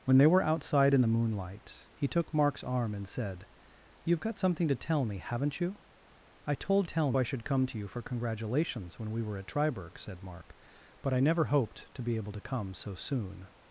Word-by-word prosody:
When 130 0 +6
they 140 +3 +10
were 185 +4 +7
outside 140 -3 +4
in 130 - +7
the 120 - +4
moonlight, 110 -4 -2
he 140 - -1
took 170 +2 -1
Mark's 145 -2 +2
arm 120 -4 -1
and 100 -1 -7
said, 100 -4 -5 0.6
'You've 170 0 +2
got 220 +4 -4
something 175 -3 +2
to 140 - +3
tell 150 +1 0
me, 100 -4 -4
haven't 135 - -2
you?' 180 +3 -2 0.7
'I 145 - +2
told 195 +2 +1
tell 160 -6 0
I 130 - +4
should 125 -2 -4
come 130 -2 +2
to 115 - -7
you 100 - -5
for 120 +5 -7
congratulations 115 - -3
when 110 -1 -5
we 115 +1 -2
were 105 -3 -4
at 95 0 -9
Triberg,' 135 - -2
said 95 -2 -10
Mark, 90 -1 -13 0.5
'but 135 - 0
I 130 - +3
never 160 +3 +4
hoped 140 -6 -1
to 125 - -7
be 115 -1 -1
able 105 -2 -5
to 105 - -8
come 105 -8 -4
so 100 +1 -7
soon. 95 -5 -4
125 Hz, 215 wpm, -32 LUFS, 105-145 Hz, 0.7 s, they